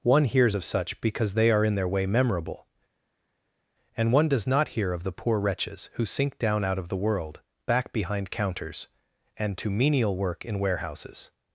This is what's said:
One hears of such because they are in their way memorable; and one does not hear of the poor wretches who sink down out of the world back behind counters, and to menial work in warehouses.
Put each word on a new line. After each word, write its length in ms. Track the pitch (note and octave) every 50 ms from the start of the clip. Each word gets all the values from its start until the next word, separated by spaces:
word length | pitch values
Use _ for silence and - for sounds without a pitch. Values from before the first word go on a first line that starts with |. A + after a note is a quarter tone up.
| -
One 220 | A#2+ B2+ D3+ D#3
hears 300 | A2+ A2 C3 B2 A2+ G2
of 100 | G2 -
such 380 | - - G2 F2 - - _
because 320 | - A2+ - - A2+ G2+ F#2+
they 180 | A2 A2+ A#2
are 140 | A2 G#2+ G#2+
in 100 | G#2+ G#2
their 120 | G2 F#2+
way 180 | F2+ F#2+ G2 F#2+
memorable; 640 | F#2+ G#2 A#2+ C3 B2 G2+ F2 E2 F2 E2+ - _ _ _ _ _ _ _ _ _ _ _ _ _ _ _ _ _ _ _ _ _ _ _ _ _ _ _
and 160 | - A2+ A2+
one 160 | A#2+ C#3+ D#3+ D3+
does 180 | C#3+ A#2 G2
not 220 | B2+ C3 C#3+ D3+ -
hear 240 | - A#2 G2+ F#2
of 120 | F2+ E2+ F2
the 80 | G2
poor 260 | F2 - - A#2 A2+ G#2
wretches 520 | G2 G2+ F#2 - - F#2 F#2 - - - -
who 120 | - A#2
sink 320 | - - - C#3 C#3+ - _
down 260 | - G#2+ G#2+ G#2+ G2+
out 140 | F#2+ F#2+ F#2+
of 100 | F2 E2+
the 80 | G2+
world 440 | F#2 G2 G#2+ G#2+ F#2 E2 D#2 D2 - _ _ _ _ _
back 260 | - A#2 B2 - -
behind 380 | - A#2 F#2 E2+ G#2 G2+ G2 -
counters, 580 | - - G#2 F#2+ E2+ - D#2 D#2+ D#2 - - _ _ _ _ _ _ _ _ _ _
and 220 | - A2 G#2 G2
to 120 | - - G#2+
menial 460 | G2 G#2 C3 D3+ D3+ C3+ A#2 G#2 F#2+
work 300 | F2+ G2 F#2 E2+ _ -
in 140 | A2+ G#2 G2
warehouses. 720 | G2 G2 F2+ F2 E2+ D#2+ D2 - - - - - - - _ _ _ _